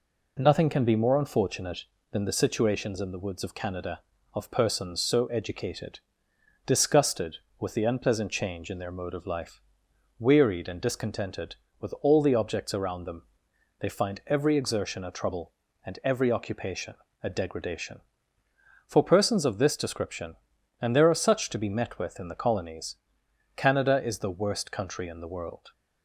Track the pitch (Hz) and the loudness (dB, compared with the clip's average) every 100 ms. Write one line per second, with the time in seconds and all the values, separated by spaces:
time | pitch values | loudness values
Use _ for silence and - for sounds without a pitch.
0 | _ _ _ - 135 147 156 147 117 110 | _ _ _ 2 4 6 4 4 4 4
1 | 117 143 139 117 95 - 92 85 - _ | 4 2 2 0 0 -2 -8 -10 -12 _
2 | _ 104 101 - 135 - 113 101 107 98 | _ -4 -2 0 0 2 2 2 -4 -6
3 | 95 92 98 92 - - 107 92 87 82 | -6 -6 -8 -6 -10 -6 -6 -4 -6 -10
4 | _ _ _ 107 - - 113 - 92 82 | _ _ _ -10 -4 0 2 0 -6 -4
5 | - 120 120 120 - - 95 85 95 - | 0 0 2 -2 -4 -8 -8 -8 -12 -14
6 | _ _ _ _ _ _ - 131 - 147 | _ _ _ _ _ _ 0 2 6 4
7 | 135 - 85 - _ _ 101 - 110 127 | 4 -4 -8 -8 _ _ -4 0 0 0
8 | 135 107 101 - 98 85 82 90 90 90 | 0 0 -2 -4 -6 -6 -10 -8 -8 -8
9 | 90 87 90 85 82 - _ _ _ _ | -8 -8 -6 -6 -6 -18 _ _ _ _
10 | _ _ 113 147 127 87 85 90 120 - | _ _ 4 6 6 2 -6 -4 -4 -4
11 | 110 104 98 87 82 - _ _ 104 - | -6 -4 -6 -6 -10 -12 _ _ -12 -2
12 | 143 151 147 120 104 104 - 101 95 90 | 4 6 6 2 2 -4 -4 -4 -4 -6
13 | 87 85 _ _ _ _ _ _ 98 - | -8 -12 _ _ _ _ _ _ -8 -2
14 | 98 98 - 143 151 151 131 110 95 - | -4 -4 -2 0 2 2 2 -2 -2 -6
15 | 90 - 95 87 80 _ _ _ - 95 | -8 -4 -4 -4 -10 _ _ _ -14 -4
16 | 135 127 127 113 - 107 95 90 - - | -2 2 2 2 -2 -8 -6 -8 -10 -14
17 | _ _ 104 92 92 87 90 82 - - | _ _ -6 -4 -4 -4 -8 -8 -10 -14
18 | _ _ _ _ _ _ _ _ _ 151 | _ _ _ _ _ _ _ _ _ 4
19 | - 180 202 214 143 98 147 - - - | 6 4 6 2 0 2 2 2 -6 -4
20 | - - 85 80 _ _ _ _ 120 123 | -6 -6 -12 -14 _ _ _ _ 2 6
21 | 160 160 - 214 - 107 104 104 120 - | 6 6 4 2 0 -4 -2 -2 -4 -4
22 | 85 - 87 85 123 107 85 80 - - | -6 -6 -10 -2 0 0 -2 -10 -12 -14
23 | _ _ _ _ _ - 135 139 135 135 | _ _ _ _ _ 2 4 4 4 2
24 | 117 101 101 87 104 95 - - 92 - | 0 -4 -6 -2 -2 -2 -6 -8 -8 -8
25 | 87 82 82 90 85 - - _ _ _ | -8 -8 -8 -6 -8 -10 -20 _ _ _